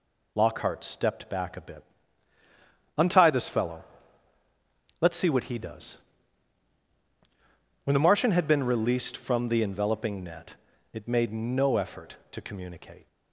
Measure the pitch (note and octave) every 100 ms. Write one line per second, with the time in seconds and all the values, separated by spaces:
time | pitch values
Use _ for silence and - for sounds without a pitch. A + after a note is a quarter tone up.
0 | _ _ _ G#2+ A2+ - G2 E2 - -
1 | A2+ - - F#2 F2+ - D#2+ D2+ _ _
2 | _ _ _ _ _ _ _ _ _ -
3 | F3 F#3+ E3 C3 - A#2 F2 E2 - -
4 | _ _ _ _ _ _ _ _ _ _
5 | D#3+ - F3+ C3 - A#2+ F2 D2+ - -
6 | _ _ _ _ _ _ _ _ _ _
7 | _ _ _ _ _ _ _ _ - C#3+
8 | D#3+ G3+ B3 F3+ D3+ D3 B2 A#2+ A2+ B2
9 | - - - A#2+ A#2+ A#2 G#2 F#2+ G#2 A2
10 | A2+ G2+ F2 E2 - - _ _ _ A2+
11 | G#2+ A#2+ A#2 A2 A#2 B2+ C#3 A2 F#2+ -
12 | E2 - _ - - G2 F2+ F2 - D2+
13 | _ _ _